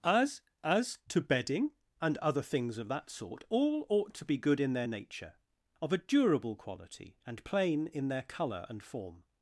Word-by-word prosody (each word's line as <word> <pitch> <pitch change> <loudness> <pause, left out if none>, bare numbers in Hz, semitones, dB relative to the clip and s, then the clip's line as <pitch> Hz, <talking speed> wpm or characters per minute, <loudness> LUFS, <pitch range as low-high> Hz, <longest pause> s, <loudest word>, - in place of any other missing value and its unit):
As 245 +11 +4 0.2
as 210 +10 +2
to 175 - +3
bedding, 145 - +1 0.3
and 160 -2 +1
other 150 -2 +1
things 120 -6 -2
of 115 - -7
that - - -5
sort, - - -10
all 295 +7 +2
ought 210 0 +1
to - - -10
be 145 - +1
good 145 +2 +3
in 135 -2 +2
their 125 -1 -1
nature, 110 -3 -8 0.5
of 160 +3 -3
a 190 - +5
durable 170 - +3
quality, - - -14
and 115 -3 -11
plain 170 -6 +1
in 140 -4 -3
their 130 -1 -1
colour 165 +2 -5
and 105 -3 -11
form. 90 -10 -11
150 Hz, 185 wpm, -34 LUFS, 125-205 Hz, 0.5 s, a